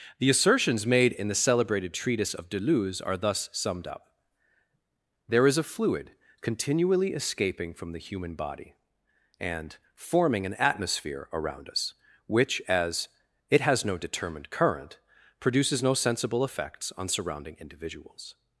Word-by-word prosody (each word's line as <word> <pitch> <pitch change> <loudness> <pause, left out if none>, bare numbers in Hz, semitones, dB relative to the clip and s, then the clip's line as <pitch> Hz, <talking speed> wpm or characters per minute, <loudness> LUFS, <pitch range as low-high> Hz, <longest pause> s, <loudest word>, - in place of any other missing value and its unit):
The 130 - +4
assertions 135 - +5
made 125 0 +6
in 100 - -6
the 105 - -3
celebrated 105 -7 +2
treatise 115 -5 -1
of 85 0 -13
Deleuze 100 - 0
are 95 - -3
thus 100 +2 -1
summed 90 -6 -4
up: - - -12 1.2
"There 120 +3 +5
is 140 +3 +6
a 160 - -3
fluid 225 - -2 0.3
continually 175 - +1
escaping 90 - -2
from 85 -3 -11
the 85 - -10
human 90 -3 -9
body," 80 - -9 0.7
and 80 -3 -6 0.2
"forming 150 - +1
an 95 - -7
atmosphere 70 -2 0
around - - -6
us," - - -1 0.3
which, - - +2
as 85 -2 0 0.4
"it - - +7
has - - +3
no - - -1
determined 80 -5 -7
current," - - 0 0.4
produces 135 +1 +2
no 130 0 +4
sensible 120 -1 +1
effects 135 - -5
on 95 +1 -8
surrounding 75 -5 -4
individuals. - - -13
105 Hz, 140 wpm, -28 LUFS, 90-130 Hz, 1.2 s, it